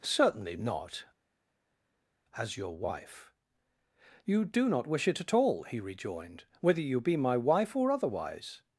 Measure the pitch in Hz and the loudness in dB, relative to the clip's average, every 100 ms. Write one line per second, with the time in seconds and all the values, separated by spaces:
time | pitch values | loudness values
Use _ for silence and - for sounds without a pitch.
0 | - - 262 110 92 87 117 73 90 - | 0 4 4 4 -8 -4 -2 -2 -6 -14
1 | - _ _ _ _ _ _ _ _ _ | -16 _ _ _ _ _ _ _ _ _
2 | _ _ _ - 110 - 95 82 87 78 | _ _ _ -6 -6 -4 -8 -4 -4 -6
3 | - - - _ _ _ _ _ _ _ | -10 -20 -20 _ _ _ _ _ _ _
4 | - - - 208 214 240 254 135 151 151 | -20 -10 0 0 2 2 2 2 0 0
5 | - 165 175 226 269 123 - 117 98 92 | 2 0 2 4 4 2 -4 -6 -6 -8
6 | 107 82 87 85 - _ 170 165 143 127 | -6 -6 -10 -16 -20 _ 2 2 0 0
7 | 120 165 131 123 123 170 214 269 262 277 | 2 2 2 2 4 2 2 0 0 2
8 | 143 92 76 78 - - _ | 0 -2 -6 -8 -14 -16 _